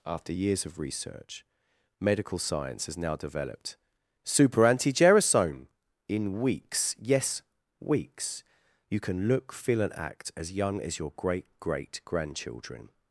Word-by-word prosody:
"After 80 - -6
years 95 +2 0
of 75 - -13
research, 70 -3 -8 0.5
medical 105 -2 0
science 70 -6 -3
has - - -9
now 80 -3 -3
developed - - -8 0.5
Super 125 -5 +6
anti 125 +4 +5
gerasone! 130 - +6 0.4
In 105 +1 -3
weeks 130 -6 0
yes, 130 +4 +1 0.4
weeks - - -3 0.5
you 105 +1 -2
can 95 0 -3
look, 130 +1 +1
feel 120 -3 0
and 100 - -1
act - - -8
as 85 +2 -8
young 100 0 -2
as - - -5
your - - -7
great 90 0 -3
great - - -5
grandchildren! 80 -5 -7
100 Hz, 135 wpm, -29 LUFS, 85-120 Hz, 0.5 s, Super